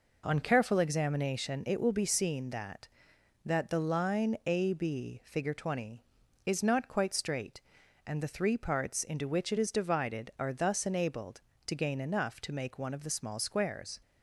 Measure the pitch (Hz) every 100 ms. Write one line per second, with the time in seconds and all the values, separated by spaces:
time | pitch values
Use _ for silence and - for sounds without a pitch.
0 | _ _ - 151 - 247 240 196 160 151
1 | 147 143 139 131 - 139 - 190 233 208
2 | 196 - 180 139 127 120 101 - - _
3 | - _ _ _ 151 165 - 165 160 165
4 | 185 208 220 220 - 175 190 175 165 135
5 | 120 123 - 156 143 147 165 135 107 117
6 | _ _ _ _ - 190 208 247 - -
7 | 190 - - 139 104 - _ - - _
8 | - 151 147 - 196 233 - 139 135 -
9 | - 151 139 165 - 214 214 214 180 165
10 | 123 113 113 - 135 131 175 202 196 185
11 | 170 123 98 - _ _ - 143 147 135
12 | 135 202 120 - - 143 131 - 131 139
13 | 151 - 110 107 - 208 190 - - -
14 | _ _